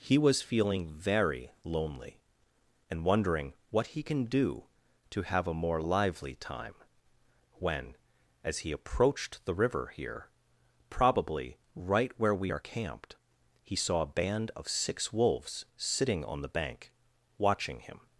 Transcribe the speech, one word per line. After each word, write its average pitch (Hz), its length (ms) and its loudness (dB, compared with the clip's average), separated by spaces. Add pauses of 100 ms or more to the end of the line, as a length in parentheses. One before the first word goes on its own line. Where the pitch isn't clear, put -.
He 131 140 6
was 143 240 6
feeling 101 460 2
very 78 640 0 (120)
lonely, 78 540 -4 (720)
and 82 160 -6
wondering 87 480 2 (160)
what 110 180 0
he 156 140 -8
can 143 240 -2
do 120 380 0 (480)
to 104 100 -2
have 87 260 0
a 85 60 -2
more 82 260 0
lively 85 540 0
time, 107 400 -10 (840)
when, 71 340 -4 (500)
as - 160 -4
he 80 120 -6
approached - 720 0
the 92 80 -2
river 85 420 -2
here, 101 340 -10 (600)
probably 80 680 0 (160)
right 98 420 0
where 107 160 2
we 95 180 -2
are - 120 -2
camped, - 580 -10 (480)
he 95 140 -4
saw 85 240 2
a 78 40 2
band 98 480 -2
of - 140 -10
six - 460 -4
wolves 107 500 2 (140)
sitting 101 480 -2
on 73 160 -6
the - 80 -6
bank, - 420 -6 (460)
watching 101 420 2
him. - 220 -18 (180)